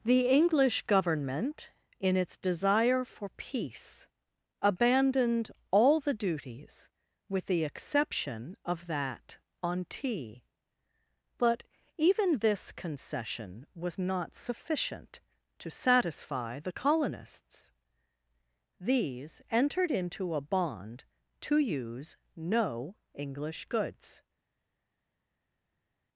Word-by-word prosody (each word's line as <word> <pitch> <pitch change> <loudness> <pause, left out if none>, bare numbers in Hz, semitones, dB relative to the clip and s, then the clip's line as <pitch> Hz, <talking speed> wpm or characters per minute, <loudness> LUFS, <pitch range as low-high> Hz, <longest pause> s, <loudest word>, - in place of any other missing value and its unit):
The 250 +2 +5
English 275 -2 +5
government, 175 - +1 0.3
in 185 -1 +3
its 185 -2 -1
desire 205 +8 +3
for 205 -5 -10
peace, 260 - -6 0.5
abandoned 240 +2 +3 0.2
all 255 - +7
the 285 -1 -1
duties 150 - -5 0.4
with 190 -1 -3
the 170 -4 +2
exception 150 - -1
of 175 0 -4
that 140 -6 -4 0.2
on 180 0 -2
tea; 130 - -4 0.9
but 235 -1 +2 0.3
even 355 - +4
this 210 -2 +1
concession 120 - -6
was 175 0 -5
not 185 -1 -2
sufficient 280 +6 -3 0.4
to - - -7
satisfy 145 - +1
the 180 +3 -6
colonists. 290 - -2 1.1
These 160 - -1
entered 290 +10 +2
into 180 - -2
a 150 - -1
bond 135 - -3 0.4
to 295 - +3
use 140 - -2 0.2
no 170 - -1 0.2
English 145 +3 -6
goods. - - -4
185 Hz, 90 wpm, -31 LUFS, -, 1.1 s, all